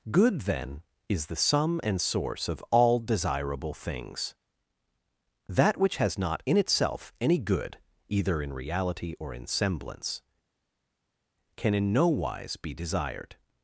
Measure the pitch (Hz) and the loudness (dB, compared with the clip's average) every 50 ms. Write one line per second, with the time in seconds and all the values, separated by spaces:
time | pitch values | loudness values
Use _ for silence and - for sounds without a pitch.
0 | _ 110 107 170 220 247 208 139 92 101 80 65 65 64 71 73 _ _ _ _ | _ 2 4 6 6 6 4 0 -2 -2 -2 -2 -2 -6 -8 -10 _ _ _ _
1 | _ _ 104 82 76 - 82 - - - - 147 151 165 170 170 - 107 98 90 | _ _ -2 -2 0 -4 -2 0 2 2 2 2 2 2 0 0 0 0 0 0
2 | - - - 101 73 62 55 - - - 80 - - _ - 120 120 120 120 120 | -2 0 -2 -2 -2 -2 -4 -4 -4 -4 -4 -4 -2 _ 4 6 6 6 4 2
3 | 117 113 113 90 87 85 69 71 71 69 69 67 78 78 71 - - 87 71 62 | 2 0 0 2 2 0 0 0 -2 -2 -4 -4 -4 -6 -8 -6 -6 -6 -6 -6
4 | 58 50 50 - - - - _ _ _ _ _ _ _ _ _ _ _ _ _ | -8 -10 -8 -8 -8 -10 -10 _ _ _ _ _ _ _ _ _ _ _ _ _
5 | _ _ _ _ _ _ _ _ _ - 92 92 147 202 - - 190 196 - - | _ _ _ _ _ _ _ _ _ -2 2 4 4 4 4 2 0 0 2 0
6 | 127 98 - - 92 82 80 - - 127 160 202 190 - - - 123 73 - - | 0 0 0 0 0 -2 -2 -2 0 2 2 2 2 2 0 0 0 -2 -2 -6
7 | - - _ _ 113 135 170 160 104 95 98 71 50 50 - - _ _ _ _ | -12 -18 _ _ 2 2 2 2 2 0 0 0 0 -6 -12 -16 _ _ _ _
8 | _ _ 104 101 90 95 85 78 73 71 67 65 65 73 82 92 95 90 87 - | _ _ 0 0 2 2 0 0 -2 -4 -4 -6 -4 -4 -2 0 0 -2 -2 -2
9 | - 85 80 _ 78 69 60 62 60 - - - 107 98 90 73 - 57 - - | -6 -6 -6 _ -8 -8 -8 -8 -8 -6 -2 0 2 2 2 0 -4 -8 -10 -8
10 | - - - - _ _ _ _ _ _ _ _ _ _ _ _ _ _ _ _ | -8 -8 -8 -8 _ _ _ _ _ _ _ _ _ _ _ _ _ _ _ _
11 | _ _ _ _ _ _ _ _ _ _ _ - - 110 104 101 101 101 101 127 | _ _ _ _ _ _ _ _ _ _ _ -2 0 2 2 4 2 2 4 4
12 | 165 175 151 101 78 60 52 50 50 - - - - 80 67 64 85 80 98 87 | 4 4 2 0 -2 -4 -6 -8 -10 -12 -12 -8 -8 -8 -6 -6 -4 -2 -2 -2
13 | 76 67 53 50 - _ - _ _ _ _ _ | -2 -2 -6 -8 -12 _ -18 _ _ _ _ _